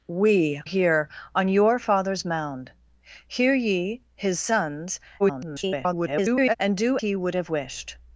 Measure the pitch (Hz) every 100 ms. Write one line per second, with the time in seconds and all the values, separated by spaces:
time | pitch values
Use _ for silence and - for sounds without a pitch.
0 | - 175 214 202 156 143 - 190 180 156
1 | 151 - - - 190 196 214 247 - 196
2 | 190 190 175 165 147 131 127 _ _ _
3 | - - _ - 254 269 226 185 180 240
4 | _ - 202 175 - 226 160 147 175 -
5 | - - 196 160 170 143 190 143 175 170
6 | 170 208 202 254 254 233 202 196 233 269
7 | 214 196 180 180 175 156 127 - - -
8 | -